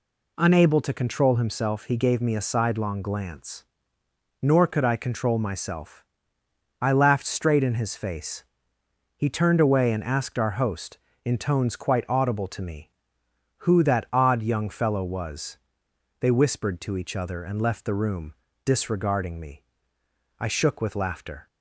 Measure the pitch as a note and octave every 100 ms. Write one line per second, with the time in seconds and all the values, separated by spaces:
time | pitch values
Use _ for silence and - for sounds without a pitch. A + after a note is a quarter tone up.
0 | _ _ _ - E3+ F3 E3+ D3+ C3+ -
1 | B2 - C3+ A#2+ A2+ - A2 G#2+ - A#2+
2 | B2+ B2 A#2+ A2 - A#2+ A#2 A2 G#2+ G2+
3 | F#2+ G#2 F#2+ D2 - - _ _ _ _
4 | _ _ _ _ C3+ E3 E3+ D3+ B2+ A#2
5 | B2+ A2+ B2 A#2 G#2 F#2+ - E2 D2 -
6 | _ _ _ _ _ _ _ _ C3 C#3
7 | C#3+ C#3 - - D#3+ D3 C3 A#2 G#2+ -
8 | G2+ D#2+ - - _ _ _ _ _ _
9 | _ _ C#3+ - E3+ E3+ D3 C3+ B2 A2
10 | A2 C3+ C3 - A2 G2 B2 E2+ - -
11 | _ _ A#2+ B2 - C#3 B2 - - B2
12 | - C3 B2+ G#2+ F#2+ - F2+ D2+ - _
13 | _ _ _ _ _ _ - F3 D3 A#2+
14 | - B2+ C3 B2 G#2+ A2+ G#2+ - A2+ G#2
15 | F#2 F#2 E2 D2 - - _ _ _ _
16 | _ _ B2+ A#2+ C#3+ - G#2 F2 - F#2+
17 | F2 G2+ F2+ F2 F2 G#2 A2+ G#2+ - G2+
18 | G#2+ F#2 D2+ - _ _ - C3 - G#2
19 | G#2 G2+ F2 E2+ D#2 C#2+ _ _ _ _
20 | _ _ _ _ A2+ - D3+ - G#2+ G2+
21 | F#2 E2+ - C#2+ _ _